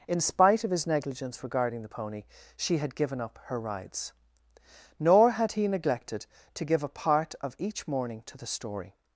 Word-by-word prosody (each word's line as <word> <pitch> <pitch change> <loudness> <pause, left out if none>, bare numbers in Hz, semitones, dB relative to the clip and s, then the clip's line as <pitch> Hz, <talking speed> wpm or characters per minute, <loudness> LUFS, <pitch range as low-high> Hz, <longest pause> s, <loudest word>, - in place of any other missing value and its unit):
In 175 0 0
spite 190 +6 +6
of 225 - -2
his 175 -3 0
negligence 135 -5 -3
regarding 125 -2 -1
the 110 - -13
pony, 105 -1 -8 0.3
she 170 - +1
had 145 -3 -4
given 135 -4 -2
up 115 -1 -8
her 125 -2 -4
rides. 105 -4 -6 0.9
Nor 195 +9 +9
had 225 -2 0
he 210 -1 +1
neglected 130 - -2 0.3
to 165 - -5
give 160 -1 +2
a 145 - -4
part 155 +2 +1
of 135 -2 -6
each 200 +1 -6
morning 125 -6 -4
to - - -14
the - - -13
story. 100 -5 -5
140 Hz, 185 wpm, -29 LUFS, 120-170 Hz, 0.9 s, Nor